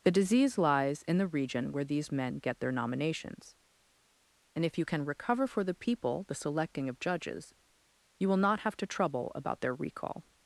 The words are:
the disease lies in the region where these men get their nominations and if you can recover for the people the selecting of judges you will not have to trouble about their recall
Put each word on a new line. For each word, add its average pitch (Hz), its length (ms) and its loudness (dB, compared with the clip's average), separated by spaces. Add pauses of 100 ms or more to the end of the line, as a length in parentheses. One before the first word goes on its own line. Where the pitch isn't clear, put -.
the 185 80 6
disease 208 460 4
lies 143 460 4
in 175 160 2
the 196 80 2
region 139 440 -2
where 143 140 -2
these 147 260 -2
men 131 260 -2
get 131 220 -4
their 131 120 -2
nominations 131 840 -4 (1000)
and 165 100 0
if 165 100 -2
you - 80 0
can 151 220 -2
recover 240 400 0
for 214 180 -2
the 185 120 -2
people 175 480 -2
the - 100 -8
selecting 147 560 -2
of 127 100 -10
judges - 540 -4 (640)
you 190 100 0
will 190 80 4
not 196 260 4
have 220 160 -2
to 196 100 -4
trouble 139 480 0
about - 260 -4
their 127 140 0
recall - 480 -6 (220)